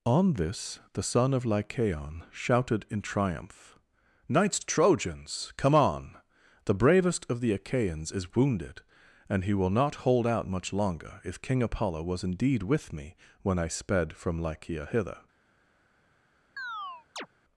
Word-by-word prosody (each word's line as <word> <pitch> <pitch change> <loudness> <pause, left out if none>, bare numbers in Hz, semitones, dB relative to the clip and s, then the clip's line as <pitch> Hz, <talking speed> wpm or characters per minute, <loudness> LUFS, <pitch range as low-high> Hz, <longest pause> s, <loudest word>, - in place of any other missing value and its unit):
On 175 +10 +5
this 80 - -4
the - - -4
son 125 +2 +3
of 130 -2 0
Lycaon 105 - -2
shouted 120 -4 +1
in 105 -3 -4
triumph, 95 -5 -4 0.5
"Knights - - +3
Trojans, 75 -5 +1
come 135 +3 +4
on; 90 - +3 0.5
the 110 - +3
bravest 175 - +4
of 125 -1 -2
the 120 -2 +1
Achaeans 95 - -2
is 95 -1 -7
wounded, 120 -6 +1 0.5
and 100 -2 0
he 105 +2 0
will 95 -2 +2
not 140 +9 +1
hold 125 -3 +3
out 115 -3 0
much 95 -1 -5
longer 95 -5 -3
if 90 +1 -9
King 130 +4 0
Apollo 105 -7 -2
was 90 +2 -4
indeed 110 +6 0
with 150 +11 -1
me 80 +1 -12 0.3
when 95 -2 +1
I 85 - -1
sped 85 -1 -1
from 85 -3 -5
Lycia 80 -1 -6
hither." - - -3
100 Hz, 140 wpm, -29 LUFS, 85-125 Hz, 0.5 s, On